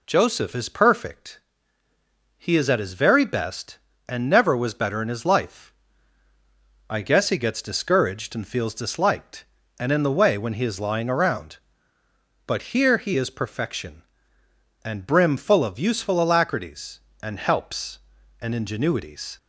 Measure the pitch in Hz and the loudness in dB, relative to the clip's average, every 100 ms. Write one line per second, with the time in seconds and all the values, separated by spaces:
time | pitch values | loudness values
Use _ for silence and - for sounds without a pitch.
0 | - 160 233 - 101 123 - - 226 - | 2 4 4 0 -4 -4 -8 4 4 4
1 | - - - - _ _ _ _ _ _ | -4 -14 -20 -20 _ _ _ _ _ _
2 | _ _ _ _ - 165 135 120 98 92 | _ _ _ _ 0 2 2 0 -2 2
3 | 156 277 220 101 85 - - - _ _ | 4 4 2 -2 -4 -8 -16 -20 _ _
4 | - 123 123 196 196 127 120 - 104 107 | -8 -4 4 4 4 0 -2 -2 -2 -2
5 | 110 117 165 190 117 - - _ _ _ | -4 -4 2 2 0 -16 -20 _ _ _
6 | _ _ _ _ _ _ _ _ _ 110 | _ _ _ _ _ _ _ _ _ -6
7 | 98 160 202 170 117 - - - - 190 | 2 2 4 0 -2 -4 -8 -8 2 2
8 | 107 101 - 117 98 127 113 - 113 - | 2 -2 -8 -8 -4 -4 -4 -4 -8 0
9 | 190 131 _ - _ _ _ _ 127 151 | 0 0 _ -20 _ _ _ _ -2 0
10 | 143 143 202 101 113 107 123 95 104 110 | 0 2 2 2 -4 -2 -4 -2 -4 -2
11 | 117 131 180 104 78 - _ _ _ _ | -2 0 0 -2 -8 -20 _ _ _ _
12 | _ _ _ _ - 110 - 247 269 233 | _ _ _ _ -4 -4 -2 0 2 2
13 | - 147 127 - 127 - 113 - 87 78 | 0 -2 -2 -4 -6 -4 -6 -6 -12 -16
14 | _ _ _ _ _ _ _ _ 113 104 | _ _ _ _ _ _ _ _ -8 -8
15 | 95 165 170 139 - 196 113 92 190 226 | 2 4 4 2 2 2 2 -2 -4 -2
16 | - 180 170 170 160 123 87 73 - - | -2 0 2 2 2 -4 -6 -14 -16 -18
17 | _ _ 107 104 - 131 - - - - | _ _ -10 -4 0 0 -2 -12 -12 -16
18 | _ _ _ _ 113 117 101 107 156 127 | _ _ _ _ -4 -4 -4 -2 0 0
19 | 78 73 - - | -4 -14 -14 -14